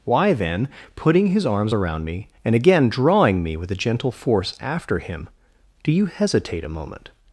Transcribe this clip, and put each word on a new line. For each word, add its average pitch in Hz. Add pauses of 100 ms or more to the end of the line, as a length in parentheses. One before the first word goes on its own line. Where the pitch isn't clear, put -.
Why 165
then, 101 (280)
putting 175
his 190
arms 107
around 82
me, 85 (160)
and 113
again 139
drawing 127
me 80
with 90
a 98
gentle 117
force 101
after 131
him, - (540)
do 151
you 196
hesitate 110
a 73
moment? 78 (220)